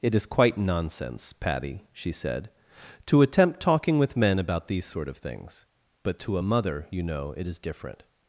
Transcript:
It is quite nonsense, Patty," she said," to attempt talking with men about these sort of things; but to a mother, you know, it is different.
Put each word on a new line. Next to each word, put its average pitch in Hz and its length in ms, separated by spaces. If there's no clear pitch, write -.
It 113 140
is 104 100
quite - 320
nonsense, 85 760
Patty," 69 600
she - 180
said," 78 380
to 143 160
attempt 175 380
talking 160 400
with 139 180
men 101 220
about 85 280
these 92 180
sort 76 220
of 67 100
things; 58 480
but 92 160
to 98 180
a 87 60
mother, 95 480
you 90 140
know, 73 320
it 87 100
is 87 120
different. - 480